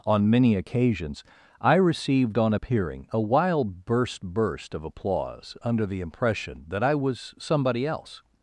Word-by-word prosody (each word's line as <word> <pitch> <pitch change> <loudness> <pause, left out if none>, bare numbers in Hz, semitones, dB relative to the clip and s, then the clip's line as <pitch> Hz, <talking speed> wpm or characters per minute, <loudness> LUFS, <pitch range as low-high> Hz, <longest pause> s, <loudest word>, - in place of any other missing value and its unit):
On 105 -1 +4
many 120 -1 +6
occasions 95 - -1 0.4
I 135 +8 +6
received 135 - +3
on 110 -1 +3
appearing 95 - -2
a 110 - -1
wild 110 - +1
burst 120 -2 -1
burst 100 +4 -3
of - - -8
applause - - -5
under 115 -2 0
the 95 -1 -6
impression 80 -3 -3
that 95 +3 -2
I 150 - +4
was 135 -6 -3
somebody 130 -5 0
else. 155 +1 -7
115 Hz, 150 wpm, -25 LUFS, 100-130 Hz, 0.4 s, many